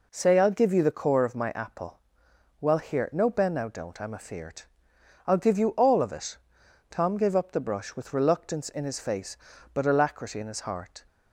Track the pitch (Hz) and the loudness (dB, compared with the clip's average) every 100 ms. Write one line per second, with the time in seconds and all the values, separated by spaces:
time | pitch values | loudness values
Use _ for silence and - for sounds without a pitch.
0 | _ - 180 185 202 196 226 185 151 - | _ 0 4 6 4 4 2 4 2 2
1 | 151 135 123 117 117 - 110 - 87 _ | 2 2 2 -2 -6 -6 -10 -10 -14 _
2 | _ _ _ _ _ _ 147 160 - 143 | _ _ _ _ _ _ 0 0 0 -4
3 | 113 156 233 220 190 156 113 101 85 - | -2 0 0 0 -2 -2 -6 -8 -12 -10
4 | 107 107 - 90 80 - - _ _ _ | -10 -10 -10 -12 -12 -16 -20 _ _ _
5 | _ _ - 185 220 202 220 - 262 226 | _ _ 0 2 4 2 0 4 4 4
6 | 113 76 - - _ _ _ _ _ - | 2 -4 -12 -16 _ _ _ _ _ -2
7 | 175 208 208 185 180 160 117 101 - - | -2 2 2 2 0 -4 -2 -6 -6 -12
8 | - 139 143 170 - 160 - 147 143 131 | -6 0 2 2 -2 -8 -6 -8 -6 -6
9 | - 101 92 - - - - - 139 143 | -4 -6 -6 -16 -20 -20 -8 -2 2 2
10 | 147 - - 107 107 107 - 92 87 - | 2 -2 -12 -10 -10 -10 -8 -10 -10 -20
11 | _ _ _ | _ _ _